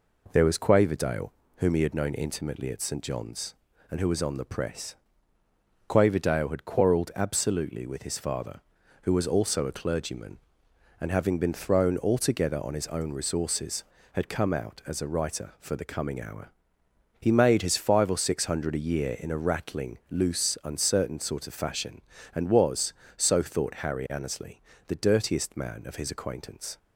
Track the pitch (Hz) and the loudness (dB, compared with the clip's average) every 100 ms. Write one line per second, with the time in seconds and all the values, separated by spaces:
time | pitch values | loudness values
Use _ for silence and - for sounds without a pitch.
0 | _ _ - 85 82 - - 101 98 71 | _ _ 0 4 4 2 6 6 6 0
1 | 67 55 50 _ _ _ 92 82 78 78 | -4 -4 -8 _ _ _ 2 4 2 0
2 | 73 - 76 - 76 - 65 58 - 73 | -2 -2 -6 -4 -6 -6 -8 -6 -6 -6
3 | - 64 57 58 - _ _ _ _ 82 | -6 -6 -8 -10 -12 _ _ _ _ -2
4 | 90 82 73 69 64 - 62 - - - | 0 0 -2 -4 -6 -6 -6 -8 -14 -16
5 | _ _ _ _ _ _ _ _ _ 110 | _ _ _ _ _ _ _ _ _ 6
6 | 107 95 85 80 73 78 - - 95 85 | 6 4 2 2 0 -4 -2 4 6 4
7 | 85 - 98 - - 92 76 55 62 67 | 2 -4 -2 0 0 0 -2 -6 -8 -8
8 | 69 - 76 64 - - _ _ _ _ | -8 -6 -4 -4 -6 -14 _ _ _ _
9 | - 90 82 95 104 - 67 - 87 82 | 2 2 4 2 2 0 -2 -4 -2 -2
10 | - 62 50 - _ _ _ _ _ _ | -4 -10 -12 -16 _ _ _ _ _ _
11 | 82 92 92 87 87 82 - 95 90 90 | -2 0 2 2 0 -2 2 4 4 2
12 | 101 123 - 117 80 73 64 76 - 82 | 0 2 0 0 0 -2 -4 -6 -4 -4
13 | 80 69 - 85 82 - 78 - - _ | -4 -4 -2 -2 -2 -4 -4 -10 -10 _
14 | _ - - - 101 78 55 - - 78 | _ -6 -4 0 0 0 -4 -12 -10 -6
15 | 73 82 78 - - _ - 71 71 - | -2 -2 -2 -6 -12 _ -8 -6 -4 -4
16 | 73 65 55 52 50 _ _ _ _ _ | -4 -6 -8 -14 -16 _ _ _ _ _
17 | _ _ 113 117 123 113 92 - - 104 | _ _ 4 8 8 6 4 0 4 4
18 | 101 90 - - - 80 78 76 78 82 | 4 2 0 -2 0 0 0 -2 0 0
19 | 69 60 80 80 85 82 - 76 64 58 | 0 -4 -4 -2 0 -2 -4 -6 -6 -10
20 | _ 85 92 85 - - 76 73 - 101 | _ 0 0 2 -2 -4 -8 -2 2 2
21 | 67 76 - 73 - - 78 - - - | 2 -4 -6 -6 -6 -6 -6 -4 -8 -12
22 | _ - - 85 87 113 82 64 - - | _ -20 -8 -4 4 6 6 0 -6 -8
23 | - - - 90 82 87 67 - 78 67 | -20 -4 2 2 2 -2 -2 -4 -4 -4
24 | 65 71 67 - - - _ - - 82 | -4 -6 -6 -10 -12 -16 _ -20 -8 0
25 | 101 107 - 78 - - 64 55 - - | 4 4 2 -2 -2 -6 -8 -8 -12 -8
26 | 71 - - 62 - - - - _ | -8 -6 -8 -8 -12 -12 -14 -14 _